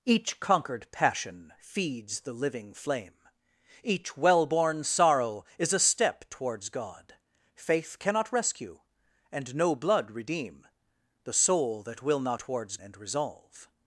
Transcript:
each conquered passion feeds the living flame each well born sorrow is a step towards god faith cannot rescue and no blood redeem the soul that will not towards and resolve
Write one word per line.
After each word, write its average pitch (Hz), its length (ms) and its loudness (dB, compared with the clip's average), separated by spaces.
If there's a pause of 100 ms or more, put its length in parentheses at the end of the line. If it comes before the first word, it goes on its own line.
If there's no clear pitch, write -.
each 226 360 2
conquered 143 520 0
passion 90 680 0
feeds 123 600 -6
the 127 120 -8
living 117 400 -6
flame 120 440 -6 (680)
each 196 340 -4
well 165 300 6
born 160 360 0
sorrow 127 640 2 (140)
is 165 140 0
a 196 60 0
step - 520 2
towards 113 380 -8
god 101 440 -10 (400)
faith - 460 -2
cannot 214 320 0
rescue 123 500 -2 (500)
and 131 220 -6
no 160 220 2
blood 147 340 0
redeem 110 560 -8 (580)
the 123 100 -8
soul 123 500 2
that 113 180 -10
will 143 180 2
not 123 220 0
towards 113 420 -6
and 98 160 -16
resolve 107 720 -8 (180)